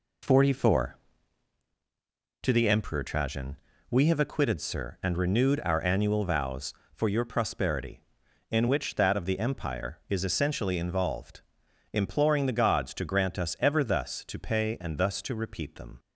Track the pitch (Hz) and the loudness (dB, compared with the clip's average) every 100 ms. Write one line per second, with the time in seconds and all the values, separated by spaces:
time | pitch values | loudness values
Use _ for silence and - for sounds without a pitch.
0 | _ _ - 135 139 131 117 73 60 - | _ _ 4 6 6 4 4 4 2 -8
1 | _ _ _ _ _ _ _ _ _ _ | _ _ _ _ _ _ _ _ _ _
2 | _ _ _ _ - 120 113 104 - 76 | _ _ _ _ 2 2 4 2 0 -4
3 | 64 78 71 73 65 69 _ _ _ 123 | -2 -2 -2 -4 -6 -8 _ _ _ 2
4 | 151 147 147 - 135 87 - 76 60 - | 4 2 0 0 0 0 -4 -6 -6 -4
5 | 90 87 90 107 135 143 90 80 90 95 | -2 0 2 2 2 0 0 0 2 0
6 | 104 107 92 78 67 65 - - _ - | 2 0 0 0 -2 -6 -8 -14 _ -2
7 | 110 104 117 - 110 - 92 71 64 55 | 0 0 -2 -4 -4 -2 -2 0 -6 -14
8 | _ _ _ _ _ 110 120 143 - - | _ _ _ _ _ 0 2 0 -2 0
9 | 95 101 87 95 117 135 71 62 60 - | 2 2 0 -2 -2 -4 -6 -6 -8 -10
10 | _ 98 90 - 147 147 98 90 87 92 | _ -2 -2 0 -2 0 -2 0 -2 0
11 | 87 58 - - _ _ _ _ _ 110 | -2 -4 -10 -20 _ _ _ _ _ -2
12 | 98 - 147 147 135 117 110 80 67 - | -2 2 2 4 0 2 4 2 0 -6
13 | 82 98 95 90 85 - 139 151 117 82 | -2 0 0 -2 -4 0 0 2 0 0
14 | 64 - - - - 110 110 113 85 76 | -2 -12 -10 -10 -4 -2 -2 -4 -4 0
15 | 95 - - 110 110 - 73 - 58 60 | 0 -2 -6 -6 -6 -6 -10 -10 -14 -14
16 | _ | _